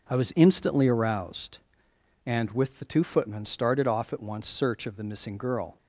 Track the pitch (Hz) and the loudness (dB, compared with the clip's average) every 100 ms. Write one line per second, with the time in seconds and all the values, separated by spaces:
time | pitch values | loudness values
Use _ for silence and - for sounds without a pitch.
0 | _ 127 123 - 175 185 - 143 135 117 | _ -2 0 6 8 6 0 2 2 2
1 | 113 107 87 - - - _ _ _ _ | 0 -2 -6 -12 -14 -16 _ _ _ _
2 | _ _ - 117 110 113 131 - - 156 | _ _ -4 -2 -2 0 -2 -4 -2 0
3 | 175 160 110 107 107 - 120 131 131 110 | 2 0 -2 -8 -8 -2 0 2 2 0
4 | 117 - 107 107 - - 131 110 120 101 | -4 -8 -8 -8 -6 -2 -2 -2 -8 -8
5 | 107 104 113 98 127 120 85 - | -8 -8 -8 -6 -4 -4 -4 -10